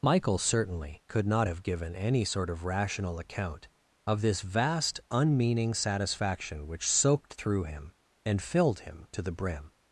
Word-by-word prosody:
Michael 115 Hz, -, +4 dB
certainly 90 Hz, -9 st, 0 dB
could 110 Hz, -3 st, 0 dB
not 110 Hz, +1 st, +3 dB
have 85 Hz, -2 st, -4 dB
given 85 Hz, -3 st, -4 dB
any 110 Hz, +7 st, +1 dB
sort 95 Hz, -2 st, -1 dB
of 85 Hz, -1 st, -6 dB
rational 95 Hz, -1 st, -2 dB
account 85 Hz, -, -7 dB, 0.4 s
of 110 Hz, -1 st, +1 dB
this 110 Hz, -4 st, +2 dB
vast 125 Hz, -, +1 dB
unmeaning 120 Hz, -4 st, +3 dB
satisfaction 100 Hz, -7 st, -1 dB
which 80 Hz, +1 st, -4 dB
soaked 145 Hz, +1 st, +5 dB
through 100 Hz, -3 st, -1 dB
him 75 Hz, +1 st, -12 dB, 0.3 s
and 105 Hz, -3 st, +1 dB
filled 150 Hz, -, +2 dB
him 85 Hz, -1 st, -16 dB
to -, -, -6 dB
the 95 Hz, -, -4 dB
brim. 85 Hz, -4 st, -6 dB
100 Hz, 155 wpm, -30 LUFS, 85-115 Hz, 0.4 s, soaked